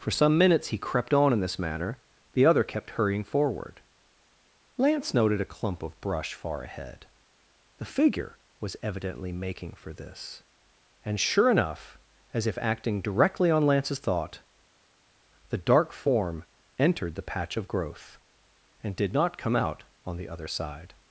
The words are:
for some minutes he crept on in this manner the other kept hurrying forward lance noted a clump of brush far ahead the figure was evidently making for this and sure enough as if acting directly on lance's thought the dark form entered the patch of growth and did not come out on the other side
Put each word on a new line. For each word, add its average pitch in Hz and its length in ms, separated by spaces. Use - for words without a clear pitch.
for - 80
some 151 260
minutes 170 340
he 107 100
crept - 340
on 139 180
in 113 100
this 90 180
manner 85 420
the 127 100
other 147 200
kept - 280
hurrying 104 320
forward 131 580
lance 285 380
noted 107 260
a 95 140
clump 92 300
of 80 180
brush 87 320
far 76 300
ahead - 420
the - 160
figure 269 460
was 101 220
evidently 92 500
making 90 420
for - 200
this - 480
and 104 140
sure 240 320
enough 90 480
as 113 140
if 107 100
acting 110 460
directly 156 480
on 156 160
lance's 139 320
thought 87 420
the 104 80
dark 139 340
form 92 540
entered 127 380
the 80 100
patch - 320
of 98 100
growth - 520
and 98 120
did 101 180
not 160 260
come 117 160
out 82 300
on 87 100
the 87 140
other 80 180
side 76 460